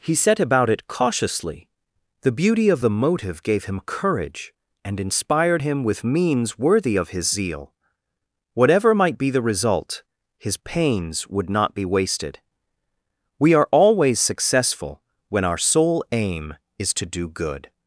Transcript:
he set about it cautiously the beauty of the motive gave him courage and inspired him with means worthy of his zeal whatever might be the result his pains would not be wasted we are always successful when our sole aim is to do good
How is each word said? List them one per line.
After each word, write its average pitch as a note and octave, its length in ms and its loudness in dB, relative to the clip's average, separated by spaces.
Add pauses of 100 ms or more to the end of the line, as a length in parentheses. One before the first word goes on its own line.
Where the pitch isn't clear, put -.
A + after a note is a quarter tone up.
he E3 120 -2
set G#3+ 240 2
about B2+ 320 2
it - 160 -2
cautiously - 800 -4 (520)
the C3+ 100 2
beauty G#3+ 380 2
of D3+ 120 2
the A2+ 100 2
motive G#2 540 -2
gave G#2+ 220 -2
him F#2+ 160 -6
courage - 720 -6 (320)
and G2 120 -6
inspired D3+ 680 -2
him C#3+ 200 -2
with G#2+ 220 -2
means C3+ 520 0
worthy D3 400 2
of F2+ 140 0
his F2+ 180 -4
zeal E2 460 -6 (800)
whatever F#3+ 400 4
might F3+ 240 2
be C3+ 140 0
the B2+ 100 2
result G#2 640 -2 (340)
his - 180 -6
pains G#2 680 -4
would F#2+ 240 -4
not G#2 240 0
be G2+ 100 -4
wasted F#2 540 -2 (1000)
we D#3+ 160 6
are D3 160 4
always D#3+ 480 4
successful - 800 -2 (280)
when G2+ 140 0
our F2 140 0
sole E3 540 0
aim E2+ 420 -4 (240)
is G2 160 -4
to - 120 -6
do F2 220 -6
good D#2 440 -8 (160)